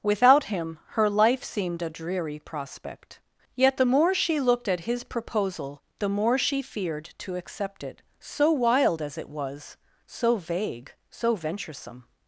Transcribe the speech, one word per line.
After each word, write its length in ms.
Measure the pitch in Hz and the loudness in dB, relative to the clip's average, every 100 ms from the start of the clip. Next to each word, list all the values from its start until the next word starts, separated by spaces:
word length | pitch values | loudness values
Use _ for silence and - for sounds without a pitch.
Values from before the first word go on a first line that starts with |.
Without 420 | 208 208 247 285 | 0 6 8 8
him 340 | - 196 165 160 _ | 4 -4 -4 -8 _
her 180 | - 208 | 0 2
life 340 | 202 220 269 | 6 4 4
seemed 400 | - - 185 170 | -2 -2 -2 -2
a 60 | 170 | -6
dreary 500 | 160 165 185 160 147 | -6 -4 -4 -4 -8
prospect, 800 | - 151 139 - 143 - _ - _ _ _ - | -8 -8 -8 -10 -12 -12 _ -20 _ _ _ 2
yet 180 | 262 | 2
the 100 | 262 | 4
more 300 | 254 262 339 | 2 4 4
she 240 | 370 - 311 | 2 0 2
looked 300 | 247 240 240 | 2 2 0
at 180 | 180 170 | -2 -2
his 160 | 240 | -4
proposal 800 | - 240 - 226 196 180 139 143 _ _ | -4 -8 -2 -2 -2 -4 -8 -10 _ _
the 100 | 202 | -2
more 300 | 202 220 262 | 2 2 2
she 240 | - 277 | 0 -4
feared 500 | 262 220 180 151 151 - | -4 -4 -4 -4 -8 -12
to 160 | - | -6
accept 480 | 180 - - 196 _ | -6 -8 -6 -6 _
it, 180 | 135 - _ _ | -10 -10 _ _
so 280 | - - 302 | -16 2 2
wild 520 | 294 233 254 254 165 | 4 4 4 4 2
as 160 | 147 156 | -4 -6
it 120 | - | -8
was, 460 | 147 139 143 - - _ _ _ | -6 -6 -6 -14 -20 _ _ _
so 300 | - 233 226 | 0 0 2
vague, 560 | 165 175 208 123 135 _ _ | -2 -4 -2 -6 -14 _ _
so 240 | - 233 | -2 0
venturesome. 680 | 208 156 196 - - - 127 - _ | 0 -2 -6 -8 -12 -14 -16 -20 _